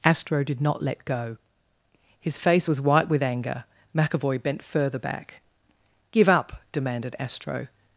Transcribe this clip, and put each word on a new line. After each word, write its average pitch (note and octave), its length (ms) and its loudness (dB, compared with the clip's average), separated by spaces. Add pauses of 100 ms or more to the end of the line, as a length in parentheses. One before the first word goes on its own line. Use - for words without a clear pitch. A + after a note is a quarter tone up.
Astro D#3 400 2
did C3+ 180 -4
not D3 200 -2
let C#3 240 -6
go. A#2 320 -6 (800)
His - 180 -6
face F3 320 4
was C#3 160 0
white D3 260 4
with D3 140 2
anger. B2 420 -4 (320)
McAvoy C#3+ 460 0
bent C#3 200 -4
further C#3 380 -2
back. - 420 -10 (720)
"Give G#3+ 160 6
up," E3+ 340 2 (100)
demanded B2 480 -4
Astro. B2+ 480 -8 (300)